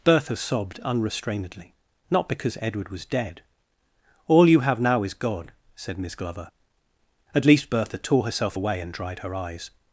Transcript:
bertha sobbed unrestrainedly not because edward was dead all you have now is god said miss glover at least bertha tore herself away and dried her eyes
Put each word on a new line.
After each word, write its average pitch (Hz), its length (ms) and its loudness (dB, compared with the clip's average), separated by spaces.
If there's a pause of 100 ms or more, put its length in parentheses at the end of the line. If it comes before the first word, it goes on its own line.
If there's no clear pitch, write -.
bertha 151 320 4
sobbed 104 440 -4
unrestrainedly 104 920 -4 (380)
not 185 160 2
because - 340 -4
edward 104 280 -4
was 92 160 -10
dead 110 360 -6 (840)
all 170 200 8
you 165 120 8
have 127 200 0
now 123 240 2
is 95 100 -4
god 101 400 -6 (220)
said 95 220 -8
miss 87 160 -6
glover 85 380 -10 (840)
at 127 120 0
least 147 240 6
bertha 113 280 -2
tore 127 280 0
herself 110 320 -4
away 95 260 -2
and 85 100 -8
dried 90 280 -10
her 92 160 -10
eyes 85 360 -10 (220)